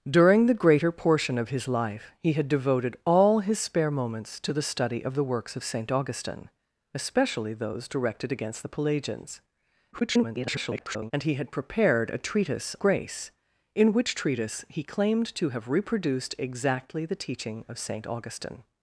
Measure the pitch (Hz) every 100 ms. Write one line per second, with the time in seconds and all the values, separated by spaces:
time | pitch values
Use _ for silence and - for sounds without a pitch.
0 | - 160 175 214 233 233 170 151 170 -
1 | 170 156 - 123 113 131 127 120 113 104
2 | - _ - 147 139 143 135 127 120 -
3 | - 175 202 220 196 214 - 175 156 143
4 | 123 110 107 - - 143 143 - 120 117
5 | 131 131 135 123 - 127 - 117 110 135
6 | 135 - - - - _ _ _ _ -
7 | - - 269 - 107 110 110 107 - 139
8 | 120 107 123 127 110 113 - - 151 147
9 | 135 104 - - _ _ _ _ _ -
10 | 233 240 226 113 - - - - - 107
11 | 110 143 151 139 139 - - - 202 117
12 | 113 - - 208 196 113 - - 202 175
13 | - - - _ _ _ _ - 220 214
14 | 247 - 160 120 110 - - - 139 -
15 | 208 226 233 - 160 117 113 156 208 226
16 | 160 131 - - 131 123 135 127 - 165
17 | 160 190 - 127 113 110 - 117 - 107
18 | 110 117 117 - - - _ _